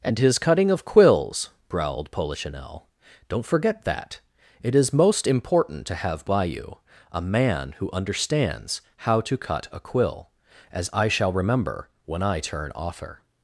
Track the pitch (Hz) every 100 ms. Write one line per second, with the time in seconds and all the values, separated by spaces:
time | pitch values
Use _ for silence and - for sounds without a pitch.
0 | - 110 131 127 - 170 196 185 - 214
1 | 180 90 57 - - _ _ 87 76 65
2 | 76 - 76 73 - 69 65 78 _ _
3 | - - _ 104 - 165 220 220 - 147
4 | - - _ _ _ _ 117 139 127 143
5 | 190 208 - 131 - 175 - 73 - 90
6 | 92 80 - 98 90 - - - _ -
7 | _ 87 90 107 131 78 67 - 98 92
8 | 98 98 - 151 107 57 - - _ _
9 | - 113 - 131 - 73 - - - 127
10 | 95 - - _ _ - - 90 87 101
11 | 107 - 95 92 92 127 101 - - _
12 | - 82 98 85 - 78 76 - 85 -
13 | 80 85 _ _